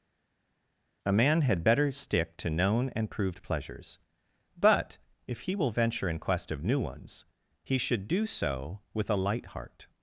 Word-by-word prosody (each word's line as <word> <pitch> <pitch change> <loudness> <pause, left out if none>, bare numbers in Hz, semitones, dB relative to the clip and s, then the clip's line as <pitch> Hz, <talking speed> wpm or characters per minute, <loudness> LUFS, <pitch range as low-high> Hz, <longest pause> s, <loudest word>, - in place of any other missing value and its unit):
A 100 - +2
man 145 +10 +5
had 95 -11 +1
better 140 - +5
stick 85 -12 -1
to - - -2
known 100 +11 +2
and 110 -3 -3
proved 95 -3 -3
pleasures, - - -5 0.6
but, - - +4 0.3
if 120 -2 -6
he 185 - -2
will 145 -11 +1
venture 115 -4 +1
in 80 0 -3
quest 90 -2 -2
of 75 -2 -4
new 130 +10 +2
ones, 70 - -5 0.4
he 135 - +1
should 115 -5 0
do 195 - +1
so 75 - -1
with 110 -1 -2
a 105 - +3
light 100 +5 -1
heart. - - -12
110 Hz, 170 wpm, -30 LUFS, 90-130 Hz, 0.6 s, man